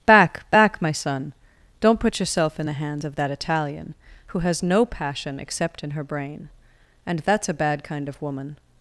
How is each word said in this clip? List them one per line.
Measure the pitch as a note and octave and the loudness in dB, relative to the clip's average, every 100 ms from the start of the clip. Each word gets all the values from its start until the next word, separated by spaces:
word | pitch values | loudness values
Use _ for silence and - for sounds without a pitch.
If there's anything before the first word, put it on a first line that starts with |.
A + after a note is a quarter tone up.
| - | 10
Back, | G#3+ F3 - - | 8 8 0 4
back, | G#3+ G#3+ - | 6 6 2
my | D#3+ | -4
son; | - D3+ C#3 C#3+ - _ _ _ _ | -2 -4 -4 -6 -12 _ _ _ _
don't | A3 A3+ | 2 4
put | A3+ - | 0 -2
yourself | F3+ - D#3 - | -2 0 0 -2
in | |
the | D#3 C#3+ | -6 -4
hands | D3+ D3 | -6 -6
of | D3+ | -8
that | C#3+ C#3+ | -4 -4
Italian, | C#3 - D#3+ D3 D3+ D#3+ - - - - | -4 -2 -2 -2 -8 -14 -16 -20 -20 -8
who | F#3 | -2
has | F3 E3+ | 0 0
no | F3+ F#3+ | 2 2
passion | A#3+ - C#3+ C#3 D3+ C#3 | 2 -2 -6 -6 -8 -10
except | C#3+ - E3 - | -10 -4 -4 -6
in | D3 | -8
her | D3 | -8
brain; | C#3 D3 C#3 D3+ D3 - - _ _ _ - | -6 -8 -8 -12 -18 -20 -20 _ _ _ -6
and | E3+ | -4
that's | E3+ G#3+ - | 0 0 0
a | |
bad | D3+ D3+ D3 | -2 -2 -2
kind | - D3+ C#3+ | -6 -8 -8
of | C3+ | -8
woman! | D3+ C3+ C#3 D3 _ _ | -8 -8 -10 -14 _ _